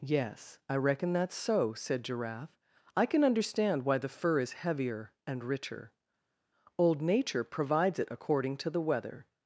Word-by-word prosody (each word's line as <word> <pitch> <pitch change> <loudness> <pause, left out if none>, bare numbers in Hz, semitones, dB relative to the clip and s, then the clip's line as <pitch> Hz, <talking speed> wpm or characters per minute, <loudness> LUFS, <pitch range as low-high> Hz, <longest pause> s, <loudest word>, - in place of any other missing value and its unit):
"Yes, 140 -6 -2
I 135 - -1
reckon 140 +6 +2
that's 180 +1 0
so," 210 - +1
said 125 +2 -3
Giraffe, 120 +4 -6 0.4
"I 215 - +6
can 300 +4 +4
understand 215 - +2
why 135 -1 +3
the 135 - -5
fur 155 +3 +1
is 125 +6 -5
heavier 125 -9 -3
and 130 -4 -5
richer. 135 +2 -6 0.9
Old 170 -4 +4
Nature 175 - +2
provides 155 +8 +1
it - - -1
according 135 +2 -1
to 165 - -2
the 170 +1 -1
weather. 160 -1 -2
145 Hz, 160 wpm, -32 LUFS, 130-175 Hz, 0.9 s, I